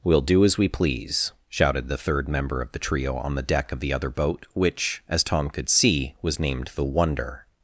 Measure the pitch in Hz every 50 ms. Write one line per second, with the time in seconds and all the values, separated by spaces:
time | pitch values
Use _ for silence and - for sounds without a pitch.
0 | - 90 80 73 67 73 90 92 101 101 90 - 101 92 - - 92 76 65 57
1 | - - - - - - - _ _ _ - - 78 69 67 67 62 65 69 -
2 | - - 76 69 67 71 73 69 69 65 65 64 62 - - - - - 80 69
3 | 65 67 65 64 65 71 71 67 64 - 78 69 65 - - 64 - 69 67 65
4 | 69 67 65 - 73 73 82 - - _ _ 95 92 85 - - - - - -
5 | _ - - 82 - - 92 78 73 73 - - 67 - - - - 120 85 71
6 | 67 67 - _ - 82 76 - 80 71 65 64 65 - - - 71 69 67 80
7 | 85 80 73 65 60 - - - - _ _ _